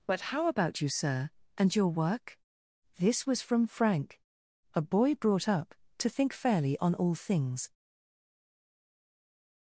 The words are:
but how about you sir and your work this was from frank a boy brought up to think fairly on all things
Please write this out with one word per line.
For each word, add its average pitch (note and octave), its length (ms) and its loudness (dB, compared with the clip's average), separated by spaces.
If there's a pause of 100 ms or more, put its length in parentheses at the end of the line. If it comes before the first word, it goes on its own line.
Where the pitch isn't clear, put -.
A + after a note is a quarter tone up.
but - 260 -4
how D#4 160 -2
about G3 340 0
you D3 80 0
sir C#3 400 -4 (280)
and F#3+ 180 2
your G3+ 120 2
work E3 520 -2 (580)
this G3 300 0
was B3+ 160 -2
from A#3 240 0
frank G#3 560 -2 (520)
a E3 60 0
boy A3 340 2
brought G3+ 320 0
up F#3 280 -2 (240)
to - 100 -4
think C4+ 240 0
fairly D3+ 460 0
on F3 180 2
all F3 200 0
things C3+ 540 -2 (1900)